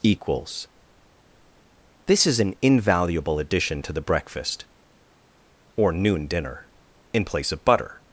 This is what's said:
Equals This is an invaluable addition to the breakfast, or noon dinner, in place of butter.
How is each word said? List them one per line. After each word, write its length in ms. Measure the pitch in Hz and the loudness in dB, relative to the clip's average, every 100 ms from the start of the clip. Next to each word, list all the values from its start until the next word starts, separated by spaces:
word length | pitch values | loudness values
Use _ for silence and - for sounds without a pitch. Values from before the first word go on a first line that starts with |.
Equals 640 | 110 98 - 65 67 - - _ _ _ _ _ _ _ _ _ _ _ _ _ - | 2 2 -2 -4 -6 -14 -16 _ _ _ _ _ _ _ _ _ _ _ _ _ 0
This 180 | 95 | 2
is 140 | 170 117 | 4 2
an 160 | 98 - | 0 2
invaluable 760 | 131 131 101 90 87 82 76 76 | 4 4 4 2 2 0 -2 -2
addition 460 | 76 92 - 76 | 0 -2 -2 -6
to 100 | 71 | -6
the 80 | 78 | -8
breakfast, 640 | 76 80 - 73 - - - _ _ _ _ _ _ _ _ _ _ - | -2 -2 -2 -10 -8 -10 -14 _ _ _ _ _ _ _ _ _ _ 0
or 160 | 101 | 0
noon 360 | 82 104 90 73 | 2 0 0 -2
dinner, 400 | 85 71 60 - _ _ _ _ | -6 -6 -14 -20 _ _ _ _
in 120 | 117 | -4
place 280 | 95 76 71 | -2 -4 -4
of 120 | 78 | -2
butter. 360 | - 120 - - _ | 2 2 0 -14 _